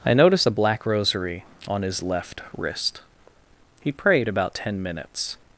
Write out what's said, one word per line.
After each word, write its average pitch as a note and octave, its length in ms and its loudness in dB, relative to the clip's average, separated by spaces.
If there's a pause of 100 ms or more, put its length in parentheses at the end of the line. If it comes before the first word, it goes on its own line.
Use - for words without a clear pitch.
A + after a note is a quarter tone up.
I B2 80 4
noticed F3 360 6
a A#2+ 60 4
black G#2+ 340 2
rosary G2 580 -2 (240)
on G2+ 160 -2
his F#2+ 200 -4
left F2+ 380 -4 (140)
wrist. - 460 -6 (800)
He D3 80 0
prayed C#3 380 0
about G2 280 -2
ten G2+ 280 -6
minutes. - 540 -10 (220)